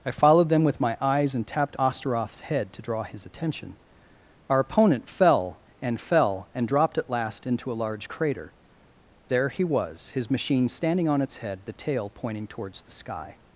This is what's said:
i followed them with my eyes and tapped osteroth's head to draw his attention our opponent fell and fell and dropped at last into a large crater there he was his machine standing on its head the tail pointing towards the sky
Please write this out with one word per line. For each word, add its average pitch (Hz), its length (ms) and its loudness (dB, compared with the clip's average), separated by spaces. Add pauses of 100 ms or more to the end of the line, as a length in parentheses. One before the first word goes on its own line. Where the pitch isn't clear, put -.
i 135 60 -4
followed 156 380 6
them 160 140 6
with 143 180 2
my 117 180 0
eyes 139 360 2
and 113 100 -2
tapped - 320 -4
osteroth's 123 640 -2
head 117 320 -4
to - 80 -14
draw 113 220 -6
his 101 220 -14
attention - 520 -6 (720)
our 135 120 4
opponent 208 480 4
fell 110 520 2 (200)
and 120 180 -2
fell 107 560 2
and 120 120 0
dropped 143 300 2
at - 120 -4
last 117 360 -4
into 123 260 -2
a 113 40 -4
large 107 340 -6
crater 123 480 -4 (760)
there 131 200 2
he 185 160 -2
was 107 460 -2
his 120 200 -4
machine 131 380 2
standing 165 400 0
on 143 120 2
its - 180 -6
head 98 260 -8
the 113 80 -10
tail 113 380 -4
pointing 107 360 -8
towards 98 360 -12
the - 100 -16
sky 95 440 -12 (200)